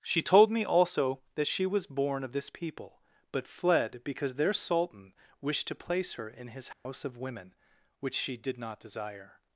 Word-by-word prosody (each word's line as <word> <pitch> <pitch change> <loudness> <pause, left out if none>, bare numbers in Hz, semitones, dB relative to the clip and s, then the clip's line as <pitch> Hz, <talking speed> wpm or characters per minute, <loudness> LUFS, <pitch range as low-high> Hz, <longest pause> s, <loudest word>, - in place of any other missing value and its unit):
"She 165 - +2
told 210 +6 +9
me 225 -1 +1
also 170 -8 +3
that 150 -1 0
she 190 - +2
was 195 +1 0
born 140 0 -1
of 130 - -7
this 140 +1 -3
people, 165 -2 -10 0.3
but - - -3
fled 145 -9 +2
because 140 -1 -4
their 150 +9 +2
sultan 170 - 0 0.3
wished 145 +1 0
to - - -3
place 180 +1 -1
her 115 -2 -8
in 120 +2 -14
his 130 +1 -7
house 130 +3 -6
of 125 -3 -7
women, 120 -8 -9 0.5
which - - -3
she 130 -2 0
did 125 +2 -5
not 115 -3 -9
desire. 105 -2 -10
135 Hz, 190 wpm, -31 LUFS, 120-170 Hz, 0.5 s, told